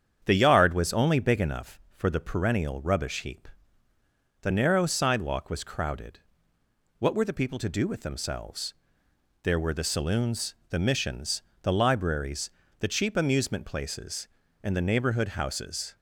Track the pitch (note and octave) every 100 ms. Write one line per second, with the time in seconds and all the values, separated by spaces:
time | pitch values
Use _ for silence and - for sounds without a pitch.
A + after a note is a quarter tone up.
0 | _ _ - G2 C3+ B2 F2+ F2 E2+ G#2+
1 | D3 D3+ A#2+ A#2 E2 B1 - - - _
2 | F#2+ D#2+ - F#2 G2+ A#2 D2+ C2+ D2+ F#2+
3 | C#2 - D2 B1 - - _ _ _ _
4 | _ _ _ _ G2+ F#2+ C#3 F#3 E3+ -
5 | C3+ B2 D2 C2+ - D#2+ - - D#2 C#2
6 | A1+ - _ _ _ _ _ _ _ _
7 | - G#3+ G#3+ - C3 B2+ G#2+ G2+ F3 G#3
8 | E2 C2+ - B1+ G#1+ - - _ _ _
9 | _ _ _ _ F2+ E2 D#2+ D#2 D#2+ E2+
10 | D#2 A2 A#2+ A2+ - - _ F2 G2+ C3
11 | - B1+ D2 - _ _ G2+ F#2+ A#2+ B2+
12 | F2+ D2+ C#2 C#2+ - _ _ _ A2 -
13 | G#3 G3 D3+ C3+ B2+ F#2+ C2 D#2 C#2 -
14 | - - - _ _ _ G#2 F2+ F2+ A#2
15 | B2+ A#2 G#2+ F#2 C2+ - - - - _